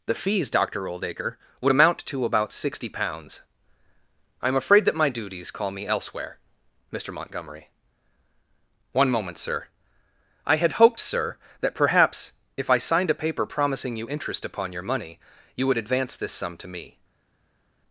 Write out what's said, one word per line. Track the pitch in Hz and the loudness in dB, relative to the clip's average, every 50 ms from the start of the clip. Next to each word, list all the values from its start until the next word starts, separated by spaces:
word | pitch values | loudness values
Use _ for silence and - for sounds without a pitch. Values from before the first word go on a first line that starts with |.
| _ | _
"The | - 113 | -2 -2
fees, | - - 196 214 202 147 - | 0 0 0 2 2 0 2
Doctor | - 104 98 - - 104 95 | 2 2 2 2 -2 -6 -4
Oldacre, | 90 87 90 92 87 87 - - 113 - _ - - _ _ | -4 -4 -4 -4 -6 -6 -6 -6 -8 -8 _ -20 -20 _ _
would | 123 135 | 0 2
amount | 131 135 156 170 - - - | 6 6 6 6 4 0 -8
to | - - 131 123 | -6 -4 -2 0
about | 110 110 107 107 - | 2 2 0 0 0
sixty | - - - 143 - - - 110 | -4 -4 -4 -4 -4 -4 -8 -8
pounds." | - 113 107 92 78 82 78 - - - - _ _ _ _ _ - _ _ _ _ _ _ _ _ _ _ _ _ _ | -4 -4 -4 -4 -4 -8 -10 -14 -16 -18 -18 _ _ _ _ _ -20 _ _ _ _ _ _ _ _ _ _ _ _ _
"I | - | -2
am | 127 135 | 0 0
afraid | 135 - - 202 208 180 | 0 4 6 6 6 6
that | 180 - | 4 2
my | 160 156 143 | 2 0 0
duties | 117 120 107 98 92 90 87 - | 0 -4 -8 -6 -8 -10 -10 -10
call | - - 107 98 | -6 -4 -4 -4
me | 98 98 101 95 | -2 -4 -2 -2
elsewhere, | 107 101 - - - 78 71 82 - - _ _ _ _ _ _ _ _ _ _ | -2 -2 -2 -4 -6 -8 -8 -8 -10 -18 _ _ _ _ _ _ _ _ _ _
Mister | - 104 - - | -8 -8 -6 -6
Montgomery." | 92 80 78 - - 90 82 76 76 78 - _ _ _ _ _ _ _ _ _ _ _ _ _ _ _ _ _ _ _ _ _ _ _ _ _ | -8 -8 -10 -8 -8 -8 -8 -8 -14 -14 -16 _ _ _ _ _ _ _ _ _ _ _ _ _ _ _ _ _ _ _ _ _ _ _ _ _
"One | - 127 139 131 | 2 4 4 4
moment, | 127 113 98 90 87 - | 4 0 0 -4 -6 -6
sir! | - 82 78 73 - - _ _ _ _ _ _ _ _ _ _ _ _ _ _ _ | -4 -4 -4 -4 -6 -10 _ _ _ _ _ _ _ _ _ _ _ _ _ _ _
I | - 156 | -2 0
had | 147 170 165 | 2 2 0
hoped, | - - 233 240 233 - | 6 8 8 8 8 4
sir, | - - - 90 76 85 - _ - - - - | -6 -2 -2 -2 -2 -2 -6 _ -20 -20 -8 -4
that | - - - | -4 -4 2
perhaps, | - 147 135 160 185 165 - - - - - _ _ _ _ _ - | 2 2 4 6 4 4 4 2 -6 -10 -10 _ _ _ _ _ -6
if | 135 - | 2 2
I | 127 | 2
signed | 123 - - 165 175 185 175 | 2 4 0 0 2 2 2
a | 185 | 0
paper | - 151 160 151 - 110 | 0 0 -4 -2 -2 -4
promising | - - - 143 143 139 127 - 127 117 | -2 0 0 0 0 0 -2 -4 -4 -4
you | 113 110 - | -4 -6 -6
interest | 143 143 - - 95 - - | -6 -6 -6 -6 -6 -6 -8
upon | - - - 95 90 | -6 -6 -4 -6 -4
your | 90 90 | -4 -6
money, | 92 104 131 123 92 80 82 _ - - - - - _ _ | -4 -2 -4 -4 -4 -10 -14 _ -20 -20 -20 -20 -20 _ _
you | - 131 131 | -2 0 2
would | 127 117 | 2 0
advance | 104 107 127 131 131 123 - | 0 0 0 0 0 -2 -4
this | - 107 101 | -6 -6 -6
sum | - - 98 87 87 | -4 -4 -4 -6 -6
to | 82 - 92 | -8 -12 -10
me. | 90 90 78 - _ _ _ _ _ _ _ _ _ _ _ _ _ _ _ _ _ _ _ _ | -10 -12 -12 -14 _ _ _ _ _ _ _ _ _ _ _ _ _ _ _ _ _ _ _ _